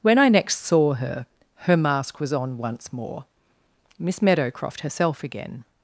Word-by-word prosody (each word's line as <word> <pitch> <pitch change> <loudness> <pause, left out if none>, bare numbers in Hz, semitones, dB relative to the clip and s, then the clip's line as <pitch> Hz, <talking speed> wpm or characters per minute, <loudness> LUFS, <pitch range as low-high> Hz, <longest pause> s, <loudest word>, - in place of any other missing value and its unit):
When 225 +2 +6
I 275 -1 +8
next 195 -5 +3
saw 150 -4 +4
her, 125 0 -7 0.3
her 175 -1 +3
mask 145 -3 -1
was 145 -1 -4
on 130 -3 -3
once 120 0 -8
more. 120 -3 -10 0.7
Miss 175 0 -4
Meadowcroft 155 - +1
herself 150 0 -2
again. 145 - -11
150 Hz, 155 wpm, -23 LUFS, 130-175 Hz, 0.7 s, I